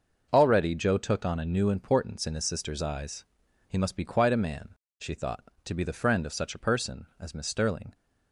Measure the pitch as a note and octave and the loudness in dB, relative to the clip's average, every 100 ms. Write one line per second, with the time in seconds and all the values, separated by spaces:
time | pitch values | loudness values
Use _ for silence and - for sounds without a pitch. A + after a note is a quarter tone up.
0 | _ _ _ C3+ D3 G#2+ E2 E2 G2 G2 | _ _ _ 6 8 6 4 0 2 2
1 | - G#2 F2+ E2+ D#2+ F2+ G2+ G2 - C3 | 2 0 0 -2 0 2 2 2 2 0
2 | - - - D#2 - E2 - D2 D#2+ C#2 | 0 -6 -6 -4 -4 -4 -6 -4 -2 -4
3 | C#2+ - _ _ _ _ _ F#2+ F#2 - | -8 -12 _ _ _ _ _ -2 0 -2
4 | E2 - A#2+ A#2+ F2+ C#2+ - - _ _ | -2 2 4 4 0 -4 -12 -20 _ _
5 | - F2+ C2 A#1 - _ - E2+ E2+ - | -10 -6 -6 -6 -12 _ -8 -4 -4 0
6 | A#2+ G#2+ D2 - D#2+ - - A#2+ - B1+ | 2 2 0 -6 -6 -4 -2 -2 -2 -10
7 | E2+ _ F2+ D#2 - - A2 E2+ G2 _ | -16 _ -12 -10 -8 0 0 0 -10 _
8 | _ _ _ | _ _ _